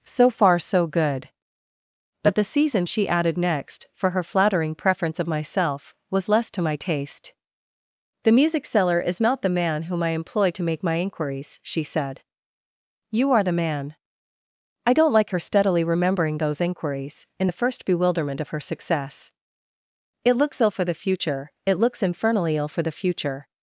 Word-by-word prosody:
So 245 0 +5
far 195 -7 +5
so 175 0 +2
good. 150 -5 -1 0.9
But 205 - +4
the 210 - +3
season 275 -5 +2
she 200 +3 +1
added 170 -1 +1
next, 175 -5 -2
for 185 -3 -1
her 185 0 -1
flattering 180 -4 +1
preference 175 -3 0
of 170 - -2
myself, 155 -1 -2
was 195 +1 0
less 225 +2 +3
to 185 - -3
my 155 -3 0
taste. 150 - -4 0.9
"The 225 - +5
music 295 +5 +4
seller 180 -5 +3
is 175 +3 -2
not 240 +4 +2
the 185 -2 0
man 165 -3 -1
whom 175 0 -3
I 165 - +1
employ 180 +5 0
to 175 +1 -5
make 165 -1 -3
my 165 -2 0
inquiries," 150 -7 -5
she 160 - -2
said. 140 -3 -3 0.9
"You 245 +5 +1
are 225 -5 +5
the 175 -2 0
man." 150 -3 -3 0.9
I 245 - +6
don't 315 +2 +4
like 215 -1 +4
her 180 - -1
steadily 190 -1 +2
remembering 170 -2 +1
those 150 -1 -1
inquiries, 150 -5 -4
in 190 - +1
the 180 - +1
first 245 +7 -2
bewilderment 175 -6 0
of 150 - -5
her 155 - -5
success. 150 -2 -3 0.9
It 245 +1 +5
looks 290 +1 0
ill 215 -2 +5
for 185 -2 -2
the 175 -1 -2
future; 150 -6 -3
it 195 -2 +2
looks 235 +1 +1
infernally 180 -3 +1
ill 150 0 -2
for 165 - -3
the 160 -1 -3
future. 145 -6 -3
175 Hz, 175 wpm, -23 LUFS, 155-200 Hz, 0.9 s, I